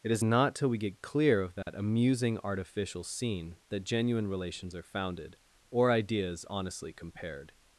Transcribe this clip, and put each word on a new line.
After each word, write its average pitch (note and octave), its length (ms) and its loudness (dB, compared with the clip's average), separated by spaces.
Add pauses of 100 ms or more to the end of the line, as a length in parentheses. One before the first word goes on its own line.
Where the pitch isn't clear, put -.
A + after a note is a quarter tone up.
It A2+ 80 0
is A2+ 120 4
not A#2 340 4
till C#3 140 0
we A#2 80 2
get G#2 240 -4
clear C#3+ 400 4
of F#2 140 -6
that - 200 -8
amusing A#2 680 2
artificial F#2+ 600 -4
scene F2 540 -6 (100)
that G2+ 140 -4
genuine A#2 460 0
relations F#2 460 -6
are E2+ 100 -10
founded, F2+ 520 -6 (360)
or B2 200 6
ideas G2+ 580 0
honestly F#2 440 -6
compared. D#2+ 580 -12 (280)